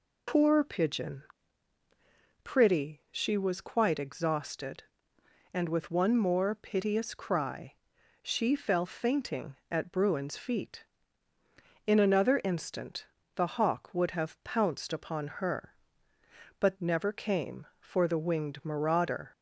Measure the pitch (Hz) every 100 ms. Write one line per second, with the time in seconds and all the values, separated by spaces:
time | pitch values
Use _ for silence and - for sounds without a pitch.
0 | _ _ - 302 302 302 294 - 156 -
1 | 156 139 - - _ _ _ _ _ _
2 | _ _ _ _ - 262 220 170 143 147
3 | _ - - 208 190 180 - - 214 151
4 | 139 - 165 156 - - 135 151 _ _
5 | _ _ _ _ _ 185 165 165 - 170
6 | 190 240 190 180 196 220 - 185 214 208
7 | 226 - - 175 135 135 127 _ _ _
8 | _ _ - - 233 277 - 175 180 -
9 | 240 285 - 131 131 135 _ 165 175 185
10 | 202 147 139 - - 233 120 - - _
11 | _ _ _ _ _ _ _ _ - 214
12 | 202 196 196 277 190 170 - - 120 -
13 | - _ _ - 170 - 202 110 - 180
14 | 175 175 160 - - 233 202 139 - 160
15 | - 160 147 - 185 143 - _ _ _
16 | _ _ _ - - _ 196 190 175 165
17 | 202 214 - 185 123 127 - _ - 185
18 | 175 160 165 160 151 135 156 151 156 170
19 | 165 131 135 _